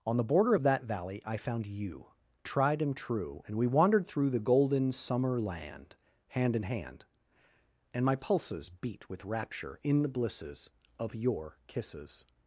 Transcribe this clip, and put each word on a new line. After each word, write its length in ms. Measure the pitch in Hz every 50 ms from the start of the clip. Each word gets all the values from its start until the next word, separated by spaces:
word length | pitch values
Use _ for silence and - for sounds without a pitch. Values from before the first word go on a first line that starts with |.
| _
On 120 | 117 117
the 60 | 123 117
border 320 | 110 139 180 214 247 226
of 100 | 160 135
that 220 | 139 135 131 135
valley 360 | 110 110 92 87 92 98 104 -
I 120 | 110 113
found 300 | 107 - 131 117 117 107
you, 400 | 101 101 101 104 92 78 65 - - _ _ _ _ _ _ _
Tried 360 | - - 139 135 143 151 151
and 140 | 156 143 131
true; 480 | - - - 120 107 87 71 71 73 -
And 100 | - 107
we 100 | 110 123
wandered 400 | 123 127 147 170 202 214 214 175
through 220 | - - 151 139 139
the 100 | 127 113
golden 540 | 104 123 123 135 143 135 139 135 131 131 127
Summer 480 | - - - 127 123 131 131 127 120
Land 560 | 110 98 85 82 78 76 - 69 69 _ - _ _ _ _ _ _ _
Hand 260 | - 131 127 123 113
in 80 | 113 101
hand. 400 | 92 127 104 73 64 64 - - _ _ _ _ _ _ _ _ _ _ _ _ _ _ _ _ _ -
And 120 | 123 127
my 100 | 135 135
pulses 540 | 135 - - 208 - - - 101 80 71 -
beat 400 | 87 - - 123 101 - - _
with 160 | 95 87 -
rapture 560 | 95 110 113 107 - - - - 69 - -
in 220 | - 147 143 147 147
the 40 |
blisses 640 | 139 127 127 120 104 - - - 73 73 - - - _ _ _ _ _ -
Of 160 | 117 110 -
your 420 | 110 113 123 107 80 78 78 - _ _
kisses. 600 | - - 131 110 - - 73 73 71 - - - _ _ _ _